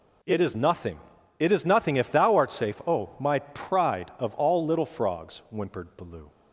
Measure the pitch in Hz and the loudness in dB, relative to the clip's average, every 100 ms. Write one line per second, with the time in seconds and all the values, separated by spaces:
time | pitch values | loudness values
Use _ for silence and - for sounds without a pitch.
0 | _ _ - 180 165 110 147 190 110 76 | _ _ -2 0 0 2 0 0 -6 -10
1 | - - _ _ 165 190 165 214 170 135 | -20 -20 _ _ 2 2 4 2 4 0
2 | 120 151 214 196 131 - 107 - - 156 | 2 4 6 4 2 0 -4 -4 -2 -2
3 | 95 - 143 143 - - - 185 160 95 | -4 -4 -2 -2 -4 -16 -2 0 2 -2
4 | 90 - 117 - 147 175 156 165 143 - | -8 -6 -6 0 0 2 0 -2 -2 -2
5 | 107 85 82 - _ 107 98 95 85 - | -2 -2 -10 -18 _ -10 -8 -10 -14 -16
6 | 87 85 76 _ _ | -16 -16 -18 _ _